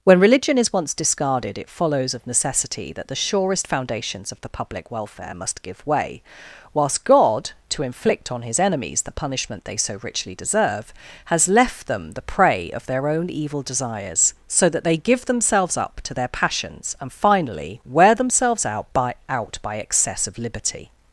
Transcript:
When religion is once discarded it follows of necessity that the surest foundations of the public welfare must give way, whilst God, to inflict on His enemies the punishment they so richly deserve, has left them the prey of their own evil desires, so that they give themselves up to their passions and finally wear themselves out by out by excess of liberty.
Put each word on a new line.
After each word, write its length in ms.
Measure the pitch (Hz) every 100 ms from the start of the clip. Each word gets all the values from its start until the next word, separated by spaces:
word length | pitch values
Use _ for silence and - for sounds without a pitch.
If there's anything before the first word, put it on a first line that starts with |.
When 160 | - 180
religion 380 | 202 269 - 262
is 160 | 226
once 220 | 196 147
discarded 640 | - 156 - 143 131 110 98
it 100 | -
follows 460 | - 165 139 131
of 100 | 123
necessity 680 | - 120 143 - - - 78
that 160 | - -
the 80 |
surest 520 | - - 202 190 190 -
foundations 640 | 143 127 110 - 98 98
of 80 | -
the 80 | -
public 420 | - 120 98 -
welfare 440 | 117 104 - 90
must 260 | 92 90 -
give 240 | - 92
way, 360 | 139 143 95 - _ - - - -
whilst 300 | 151 143 -
God, 480 | - 277 131 110 - - _
to 140 | -
inflict 480 | 131 - 220 - -
on 120 | 123
His 180 | 120 117
enemies 400 | 196 156 85 -
the 100 | -
punishment 540 | - 139 131 - 104
they 100 | -
so 240 | 98 - 101
richly 340 | 107 - 101
deserve, 580 | 92 - 208 180 101 - - - -
has 240 | - 170 175
left 380 | 214 247 - -
them 240 | 107 80
the 100 | 98
prey 500 | - - 180 104 87
of 120 | 117
their 240 | - 131 143
own 200 | 160 175
evil 320 | 147 147 143
desires, 720 | 131 127 123 110 98 82 - - _
so 220 | - 175
that 160 | 165
they 100 | 170
give 300 | 165 226 254
themselves 500 | - 240 - 202 180
up 240 | - 98 -
to 80 | -
their 160 | 131 127
passions 680 | - 170 - 82 76 - -
and 100 | 131
finally 680 | - 208 202 147 76 76 113
wear 300 | - 139 190
themselves 500 | 226 254 - 247 226
out 220 | 113 208 -
by 220 | - 123 - -
out 320 | 131 104 -
by 160 | 107 107
excess 500 | - - - 92 -
of 100 | 98
liberty. 540 | 117 131 - - - _ _